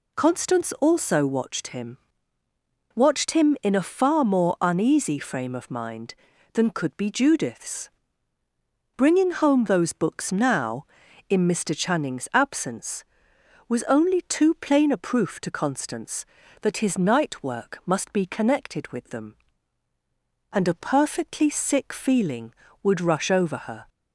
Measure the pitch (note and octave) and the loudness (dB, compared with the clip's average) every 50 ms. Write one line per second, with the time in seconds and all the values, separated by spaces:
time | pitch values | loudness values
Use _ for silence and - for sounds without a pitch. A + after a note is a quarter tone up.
0 | _ _ _ - - D#4+ F4+ - - - F#4 F4 F4 - - - C#4 D#4 E4+ E4 | _ _ _ 0 2 2 2 0 0 0 0 0 0 -2 -4 0 2 2 2 2
1 | - - F#3+ D3+ C#3+ C#3 C3+ C3 - - - - - - - B2+ A#2+ A#2 B2 _ | 0 0 2 2 2 2 0 -4 -4 -6 -10 -12 -10 -10 -10 -10 -10 -10 -14 _
2 | _ _ _ _ _ _ _ _ _ _ _ _ _ _ _ _ _ _ _ A3+ | _ _ _ _ _ _ _ _ _ _ _ _ _ _ _ _ _ _ _ 4
3 | B3+ D4+ C#4+ - - - - D#4+ D#4 D4 C#4+ - - G3+ G3 G3 E3 - - - | 4 4 4 2 -4 0 2 4 4 4 4 2 2 2 2 2 0 -4 -2 0
4 | B3+ C#4 D#4+ D#4 C#4 G#3 G3 F#3 F3 E3+ - _ - F3 F3 F3 G#3+ B3+ D4+ D4+ | 2 2 4 4 2 2 2 2 2 2 0 _ 0 0 2 2 2 4 2 2
5 | - - D3 C#3 - - - C3 B2+ B2+ B2 B2 - _ B2 A#2+ A#2 A2+ A2+ A2+ | 2 0 -4 -6 -6 -8 -8 -6 -6 -6 -8 -8 -8 _ -8 -8 -8 -8 -10 -10
6 | A2+ - - _ _ _ _ _ _ _ _ A3+ A3+ A3+ - - F3+ - _ - | -14 -16 -18 _ _ _ _ _ _ _ _ 0 0 0 0 -2 -4 -4 _ -4
7 | G3+ G#3 G3 - A#3+ D4 D#4+ D4 - B2 - - - - - - - - _ _ | -6 -6 -2 0 2 2 2 2 0 -6 -6 -12 -14 -12 -12 -12 -12 -16 _ _
8 | _ _ _ _ _ _ _ _ _ _ _ _ _ _ _ _ _ _ _ - | _ _ _ _ _ _ _ _ _ _ _ _ _ _ _ _ _ _ _ 2
9 | B3+ D4+ F4 F#4+ F#4+ F4+ E4 - D#4 D4 C#4 B3+ A3+ F#3+ G3 F3+ E3+ D#3 - _ | 4 4 6 4 2 2 0 2 2 4 4 4 4 2 2 2 2 0 -2 _
10 | E3 D#3 _ - - - F#3 F#3 A#3+ C4 A3+ D#3 B2 A2 A2+ C3 - _ _ _ | -4 -4 _ -6 -6 -4 -2 0 2 2 0 0 -2 -4 -6 -8 -10 _ _ _
11 | _ _ _ - _ _ G3+ F#3 F3+ F3 F3 - - F3 D#3 - - F#3+ F3+ E3 | _ _ _ -20 _ _ 0 2 2 2 2 0 -2 -4 -4 -4 -2 -2 -2 -2
12 | C#3+ C3+ B2+ B2 - - - B3 C#4+ - - - - C#3 A#2 G#2 - - - - | -2 -4 -6 -8 -10 -2 0 0 0 0 -4 -10 -8 -8 -10 -10 -12 -12 -12 -12
13 | - _ _ _ _ _ _ _ _ _ _ _ _ _ A#3 A#3+ - - C4 D4 | -14 _ _ _ _ _ _ _ _ _ _ _ _ _ -4 -4 0 2 4 4
14 | E4 F#4 F#4 F4 - _ - - D4+ D#4 E4 _ - - C#4+ C#4+ D4+ D4 B3+ F#3+ | 4 4 2 -2 -2 _ 0 2 4 2 2 _ 0 2 4 4 4 4 2 -2
15 | - - - B3 G3 - - - - E3+ - - D#3+ C#3+ C3+ - - - B2+ A2+ | -2 -2 0 0 0 0 -4 -10 -10 -10 -4 -2 -4 -4 -4 -6 -10 -10 -10 -10
16 | G#2+ - - - - _ _ _ _ - - _ - G#3+ - - A3+ G3+ - F#3+ | -10 -10 -10 -12 -12 _ _ _ _ -20 -20 _ -4 -4 -2 0 -2 -2 0 2
17 | F3+ F3+ A3+ C#4+ - - - - - C3+ A#2+ A#2 - _ - - _ - F3+ G3 | 2 2 4 2 0 -2 -8 -10 -8 -8 -8 -8 -10 _ -18 -14 _ -4 -2 -2
18 | - _ - G#3+ F#3+ - - - G#3+ A3+ C#4 - _ - - D#3 - - - B2 | -4 _ -4 -4 -4 -4 -4 -2 0 0 0 0 _ -8 -10 -10 -8 -8 -12 -12
19 | _ _ - A#2 A2 G#2+ A2 _ _ _ _ _ _ _ _ _ _ _ _ _ | _ _ -12 -12 -12 -12 -18 _ _ _ _ _ _ _ _ _ _ _ _ _
20 | _ _ _ _ _ _ _ _ _ _ - G3+ F3+ F3+ E3+ _ - - - C#4 | _ _ _ _ _ _ _ _ _ _ -2 0 0 0 -2 _ -4 0 2 2
21 | D4+ D4 - - D#4 _ - - D#4 D4 - - - - C#4+ C#4 - _ - - | 2 2 -2 -6 -6 _ -2 0 0 0 0 -2 -2 0 -2 -2 -2 _ -14 -6
22 | - C4+ C4 B3 G#3 D#3+ B2+ A#2 A2+ A#2 _ _ _ _ _ _ - G3 G3 E3+ | 0 2 2 2 2 0 -4 -8 -10 -16 _ _ _ _ _ _ 0 0 0 2
23 | F3 E3+ D#3+ C#3+ - - F#3+ F#3 F3+ D#3 C#3 A2+ - - A2+ G#2+ - _ _ _ | 2 0 0 0 2 2 2 2 2 0 -2 -8 -8 -12 -14 -14 -16 _ _ _
24 | _ _ | _ _